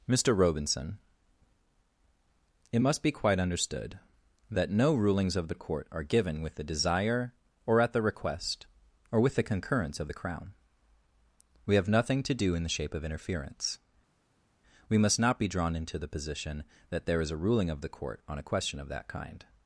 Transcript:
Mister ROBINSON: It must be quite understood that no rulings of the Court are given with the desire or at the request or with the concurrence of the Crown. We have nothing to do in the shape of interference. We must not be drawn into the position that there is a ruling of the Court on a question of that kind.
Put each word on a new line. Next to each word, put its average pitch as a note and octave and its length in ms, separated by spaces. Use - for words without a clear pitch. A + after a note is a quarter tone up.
Mister B2+ 260
ROBINSON: E2 640
It A#2 80
must C3 260
be D3+ 80
quite G2 280
understood E2+ 600
that F2 220
no C3 220
rulings G2 420
of E2+ 140
the F2 60
Court D2+ 360
are D#2+ 120
given E2 380
with D#2 140
the D#2 80
desire F#2 720
or A2+ 160
at A#2+ 100
the A#2 100
request - 640
or A2+ 80
with C3 160
the A#2 80
concurrence F#2 560
of D2+ 100
the - 60
Crown. F#2 400
We G2+ 100
have G2 120
nothing A#2+ 360
to C#3 120
do F#2+ 180
in E2+ 100
the E2 120
shape D2+ 180
of D2+ 100
interference. D#2 760
We A2 80
must G#2+ 220
not A#2+ 200
be G#2+ 80
drawn E2+ 280
into D#2+ 240
the D2+ 80
position D2 560
that E2+ 160
there E2+ 160
is D#2 100
a D#2+ 60
ruling F#2+ 320
of C#2+ 120
the D2 80
Court - 380
on - 120
a - 100
question F#2+ 300
of C#2+ 100
that C#2+ 180
kind. - 380